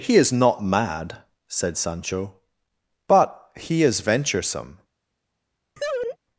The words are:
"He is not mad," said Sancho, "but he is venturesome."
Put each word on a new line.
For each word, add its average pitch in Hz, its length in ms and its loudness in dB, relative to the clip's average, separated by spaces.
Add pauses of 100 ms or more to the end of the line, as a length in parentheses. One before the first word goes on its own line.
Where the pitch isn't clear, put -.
"He 240 140 0
is 139 180 6
not 123 300 2
mad," 92 540 -2 (320)
said 87 280 -4
Sancho, 92 600 -8 (720)
"but - 480 2
he 165 260 0
is 117 160 2
venturesome." 92 800 -4 (1600)